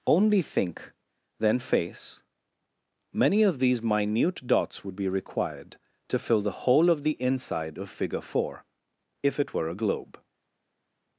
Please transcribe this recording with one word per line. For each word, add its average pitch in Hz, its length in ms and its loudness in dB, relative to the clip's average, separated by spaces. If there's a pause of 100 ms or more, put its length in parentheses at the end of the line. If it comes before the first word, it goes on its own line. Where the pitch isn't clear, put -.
Only 202 340 4
think, - 520 -4 (440)
then, 110 220 2
face - 640 -4 (880)
many 160 300 4
of 170 160 2
these 127 240 2
minute 110 640 0
dots 104 360 0
would 95 120 -8
be 98 120 -2
required 90 680 -4 (300)
to 127 100 0
fill 113 240 0
the 98 240 -4
whole 151 240 4
of 147 140 0
the 151 180 -2
inside 87 560 -2
of 98 100 -6
Figure 87 340 -4
four, 80 440 -4 (560)
if 139 180 0
it 139 140 -2
were 80 160 -2
a 85 60 -4
globe. 90 460 -2 (960)